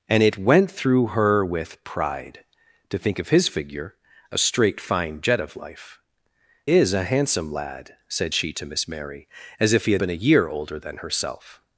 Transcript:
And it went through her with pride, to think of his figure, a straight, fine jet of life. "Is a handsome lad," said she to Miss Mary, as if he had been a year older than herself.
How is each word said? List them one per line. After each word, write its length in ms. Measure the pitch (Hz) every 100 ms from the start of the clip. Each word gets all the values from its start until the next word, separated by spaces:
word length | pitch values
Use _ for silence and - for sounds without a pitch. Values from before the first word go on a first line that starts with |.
| _
And 140 | 110
it 160 | 110 104
went 320 | 95 160 196
through 360 | - 135 127 113
her 380 | 104 104 104
with 380 | 92 85 78 -
pride, 600 | - - 76 69 65 - _ _ _ _ _
to 80 | 98
think 220 | 107 92
of 100 | 85
his 180 | 170 185
figure, 480 | - 71 71 73 _ _ _ _
a 60 | -
straight, 440 | - - 104 -
fine 400 | - 92 82 78
jet 180 | 113 120
of 160 | 76
life. 440 | - 76 - - - _ _ _ _ _ _ -
"Is 240 | 180 107
a 100 | 95
handsome 460 | 92 131 143 - 78
lad," 440 | 73 71 65 65 - _
said 280 | - 82
she 200 | - 80
to 120 | -
Miss 220 | 73 73 -
Mary, 400 | 80 73 71 - - - -
as 140 | 110
if 120 | 110
he 80 | -
had 100 | 98
been 120 | 92
a 40 |
year 340 | 87 117 151 82
older 300 | 76 76 76
than 200 | 76 73
herself. 640 | 82 - 76 - - - _